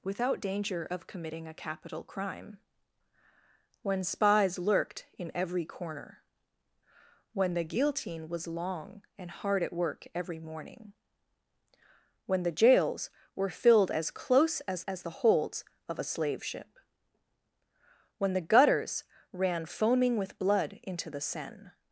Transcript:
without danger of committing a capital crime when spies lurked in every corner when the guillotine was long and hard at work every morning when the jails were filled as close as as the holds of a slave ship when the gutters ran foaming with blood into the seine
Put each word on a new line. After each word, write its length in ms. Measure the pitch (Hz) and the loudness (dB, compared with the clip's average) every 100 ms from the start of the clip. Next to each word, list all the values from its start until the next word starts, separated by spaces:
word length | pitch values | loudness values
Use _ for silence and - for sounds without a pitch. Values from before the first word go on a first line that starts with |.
without 360 | 185 202 247 214 | -6 -2 0 0
danger 440 | 196 202 202 175 | -2 -2 -2 -4
of 240 | 160 175 - | -4 -6 -6
committing 400 | 180 165 160 160 | -8 -8 -8 -10
a 60 | |
capital 500 | 156 - 156 160 156 | -10 -8 -8 -8 -10
crime 540 | - - 196 - 185 202 _ _ _ _ _ _ _ _ _ _ _ _ | -8 -6 -6 -8 -12 -18 _ _ _ _ _ _ _ _ _ _ _ _
when 200 | 202 190 | -2 -2
spies 540 | 180 - 208 214 190 180 | -2 2 4 4 2 0
lurked 480 | 175 190 - - - | 2 2 0 -10 -18
in 160 | - 170 | -10 -6
every 280 | - 175 180 | -4 -2 -2
corner 600 | 165 - 170 147 - - _ _ _ _ _ _ _ _ - _ _ | -4 -8 -8 -8 -12 -20 _ _ _ _ _ _ _ _ -20 _ _
when 200 | 202 185 | -2 0
the 100 | 170 | 0
guillotine 640 | 160 226 294 285 - 165 160 | -2 0 0 0 -6 -8 -6
was 200 | 170 170 | -6 -4
long 560 | 165 180 175 151 - _ | -4 -4 -6 -8 -16 _
and 140 | - 175 | -14 -12
hard 320 | - 202 196 | -6 0 0
at 100 | 175 | 0
work 360 | 170 165 - - | 0 -2 -2 -8
every 240 | 175 175 160 | -6 -6 -8
morning 540 | 160 156 147 - 202 _ _ _ _ _ _ _ _ _ _ _ _ _ | -8 -10 -12 -16 -20 _ _ _ _ _ _ _ _ _ _ _ _ _
when 160 | - 185 | -2 0
the 100 | 175 | 0
jails 600 | 151 233 233 156 - - _ _ | 6 8 8 4 -2 -10 _ _
were 140 | - 196 | -4 -4
filled 420 | - 240 226 190 | 4 8 8 6
as 180 | 156 160 | 0 -4
close 500 | - - 262 320 - | -10 2 4 4 0
as 240 | - 185 | -4 -6
as 240 | - 190 | -6 -6
the 200 | 170 - | -8 2
holds 400 | 226 170 151 - - _ - | 4 4 2 -8 -14 _ -8
of 100 | 160 | -6
a 60 | |
slave 400 | 139 - 147 135 | -4 -2 -2 -2
ship 340 | - 117 - _ _ _ _ _ _ _ _ _ _ _ _ _ _ _ | -6 -10 -12 _ _ _ _ _ _ _ _ _ _ _ _ _ _ _
when 160 | 196 | 0
the 80 | 185 | 0
gutters 640 | 165 226 285 156 127 - - - _ | 6 8 8 4 0 -8 -12 -20 _
ran 340 | 180 185 170 | -2 0 0
foaming 540 | 165 - 214 254 247 233 | -6 0 2 4 2 0
with 220 | 190 - | -2 -2
blood 400 | 185 202 151 - | 0 2 0 -6
into 300 | - 175 165 | -8 -8 -6
the 100 | 143 | -8
seine 520 | - 165 143 - 185 _ _ | -6 -8 -10 -12 -20 _ _